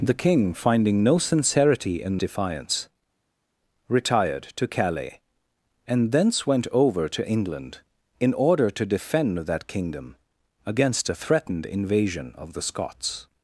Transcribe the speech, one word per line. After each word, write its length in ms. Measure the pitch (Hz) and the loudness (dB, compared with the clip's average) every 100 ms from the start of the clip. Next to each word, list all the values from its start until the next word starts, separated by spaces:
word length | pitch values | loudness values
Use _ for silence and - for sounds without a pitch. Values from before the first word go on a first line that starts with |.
The 120 | 113 | 0
king, 400 | 123 175 170 98 | 2 2 2 2
finding 480 | 87 117 117 107 101 | 0 2 4 4 4
no 160 | 107 170 | 4 2
sincerity 800 | - 160 139 143 147 123 98 87 | 2 0 2 4 4 2 -2 -4
in 160 | 95 | -4
defiance, 720 | 95 92 - 95 76 62 - - _ _ _ _ _ _ _ _ _ _ | -2 -2 -2 -4 -6 -6 -8 -8 _ _ _ _ _ _ _ _ _ _
retired 560 | 120 - 117 90 69 - - | 0 2 0 0 -4 -10 -6
to 100 | 123 | -4
Calais, 540 | - 92 80 64 - _ _ _ _ _ _ - | -2 -2 -2 -8 -14 _ _ _ _ _ _ -2
and 240 | 123 113 | 0 2
thence 340 | 143 214 - | 4 2 2
went 220 | - 135 - | 0 0 2
over 340 | 127 139 90 78 | 2 4 2 -2
to 220 | - - | -4 -2
England, 540 | 110 95 73 65 - _ _ _ _ | 0 -2 -6 -12 -18 _ _ _ _
in 160 | 127 | 0
order 340 | - 143 175 110 | 2 2 4 2
to 180 | - 101 | 0 -2
defend 520 | 98 - 156 139 87 | -2 0 0 0 -2
that 300 | 80 80 - | -2 -4 -4
kingdom 480 | 101 87 73 64 - _ _ _ _ - | -6 -6 -8 -12 -20 _ _ _ _ -6
against 420 | 110 135 120 - | 0 0 0 -4
a 60 | |
threatened 520 | 85 - 156 - 85 62 | -6 0 0 0 -6 -4
invasion 680 | 98 98 104 104 85 64 62 | -4 0 2 0 -4 -10 -14
of 180 | 78 | -12
the 80 | 80 | -8
Scots. 680 | - - 90 - - - - _ | -8 -6 -8 -8 -10 -10 -16 _